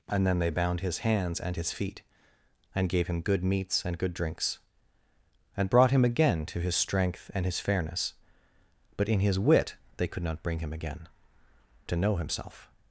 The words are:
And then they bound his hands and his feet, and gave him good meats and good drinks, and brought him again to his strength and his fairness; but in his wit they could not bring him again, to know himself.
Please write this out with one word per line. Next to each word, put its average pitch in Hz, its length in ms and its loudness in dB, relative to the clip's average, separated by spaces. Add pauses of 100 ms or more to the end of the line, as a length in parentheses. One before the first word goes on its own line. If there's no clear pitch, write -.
And 98 180 2
then 92 140 4
they 85 100 2
bound 87 320 0
his 92 180 -2
hands 95 400 0
and 90 160 -4
his - 160 -4
feet, - 300 -6 (760)
and 95 140 2
gave 87 180 2
him 85 140 -2
good 95 220 0
meats 92 420 -2
and 87 120 -2
good 90 160 -2
drinks, - 460 -4 (1000)
and 98 120 0
brought 123 220 6
him 131 140 6
again 120 420 2
to - 120 -6
his 85 160 -2
strength - 580 -2
and 92 120 -2
his 92 140 -2
fairness; 85 540 -2 (840)
but 101 120 0
in 107 100 2
his 95 200 2
wit 120 360 4 (220)
they 90 100 0
could 87 160 -6
not 80 200 -4
bring 82 160 -2
him 78 140 -4
again, 78 360 -8 (760)
to 87 120 -2
know 98 200 2
himself. - 560 -8 (180)